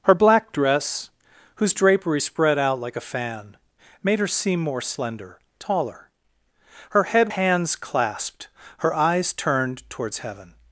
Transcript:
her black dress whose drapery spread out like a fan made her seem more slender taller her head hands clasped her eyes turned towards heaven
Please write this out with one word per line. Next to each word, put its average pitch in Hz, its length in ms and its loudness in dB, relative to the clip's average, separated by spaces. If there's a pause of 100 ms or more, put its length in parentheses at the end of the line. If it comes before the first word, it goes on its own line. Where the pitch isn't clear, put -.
her 190 120 6
black 220 360 4
dress 139 580 0 (460)
whose 208 180 0
drapery 190 480 2
spread 147 400 0
out 135 200 0
like 120 180 -8
a 117 40 -6
fan 113 560 -8 (460)
made 202 160 0
her 202 80 -2
seem 180 340 -2
more 139 200 -2
slender 110 600 -8 (180)
taller 151 500 -4 (800)
her 196 140 4
head 226 240 4
hands 185 480 0
clasped - 720 -4 (320)
her 165 140 0
eyes 170 400 0
turned 131 560 -2
towards 113 300 -8
heaven 98 340 -12 (180)